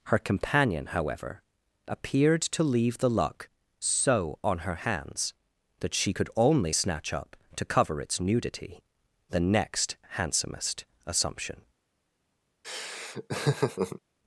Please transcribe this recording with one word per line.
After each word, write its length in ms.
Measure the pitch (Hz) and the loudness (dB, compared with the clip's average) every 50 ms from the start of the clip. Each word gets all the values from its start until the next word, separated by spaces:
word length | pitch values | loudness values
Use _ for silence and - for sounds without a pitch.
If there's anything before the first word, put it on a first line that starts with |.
| _ | _
Her 140 | - 117 104 | 2 2 2
companion, 680 | _ - 104 92 - - - 143 139 117 87 73 67 | _ 2 0 0 2 2 4 4 4 4 2 -2 -4
however, 540 | - - 87 78 73 62 - - 60 - - _ _ _ _ _ _ _ _ _ | -2 -2 -2 0 0 -4 -6 -8 -10 -10 -12 _ _ _ _ _ _ _ _ _
appeared 540 | - - _ - - - 139 143 151 165 165 | -10 -8 _ -6 -2 2 4 4 4 4 2
to 220 | - - - - 165 | 0 -4 0 0 0
leave 340 | 147 123 120 117 120 120 | 2 4 2 2 2 0
the 120 | - - 123 | 2 0 2
luck 400 | 117 101 80 65 - _ - _ _ _ _ _ _ _ | 4 2 0 0 -2 _ -20 _ _ _ _ _ _ _
so 580 | - - - - - 139 127 107 87 76 - _ - | -2 0 2 2 4 4 4 4 2 -2 -6 _ 0
on 160 | 107 92 85 | 0 0 0
her 160 | 80 95 85 | -2 -4 -4
hands 580 | - - 117 107 76 69 - - - - - - _ _ _ _ _ _ _ _ _ | -2 -2 -2 -2 -2 -6 -8 -6 -6 -6 -6 -6 _ _ _ _ _ _ _ _ _
that 140 | - 90 - | -6 -4 -2
she 200 | - - 104 | 0 0 -2
could 180 | 92 - 95 - - | 0 0 -2 -2 2
only 380 | 110 113 139 160 139 92 78 | 4 4 6 6 4 2 2
snatch 420 | 76 - - 98 80 76 - - | 0 0 0 0 -2 -2 -4 -6
up, 240 | - 71 - _ - _ _ _ - | -6 -6 -6 _ -18 _ _ _ -10
to 100 | - - | -8 -6
cover 380 | _ - 127 117 - 80 73 | _ 2 2 2 2 0 -6
its 180 | 65 - - - | -4 -6 -4 -2
nudity, 600 | 90 92 110 120 - - - - - - - - _ _ _ _ _ _ _ _ _ _ | 2 2 2 2 0 -2 -8 -8 -12 -14 -16 -18 _ _ _ _ _ _ _ _ _ _
the 100 | - 87 | 0 2
next 560 | 85 92 104 107 90 - - - - - - _ - - | 4 6 4 4 2 0 -2 -4 -4 -4 -6 _ -14 -10
handsomest 760 | - - 90 73 - - - - - - - - - - - _ _ _ _ | -4 -4 -2 -2 -2 -2 -4 -4 -8 -6 -6 -6 -6 -8 -12 _ _ _ _
assumption. 580 | - - - - 85 - - - - - - - _ _ _ _ _ _ _ _ _ _ _ _ _ _ _ _ _ _ _ _ - - - - - - - - - - - - _ - - - 143 139 - - 120 - - 95 - - - _ _ _ _ _ | -4 -2 0 -2 -2 -4 -6 -10 -10 -10 -12 -18 _ _ _ _ _ _ _ _ _ _ _ _ _ _ _ _ _ _ _ _ -12 -10 -10 -10 -10 -10 -12 -12 -10 -10 -12 -8 _ -6 0 2 2 2 2 0 0 0 -2 -4 -4 -4 -16 _ _ _ _ _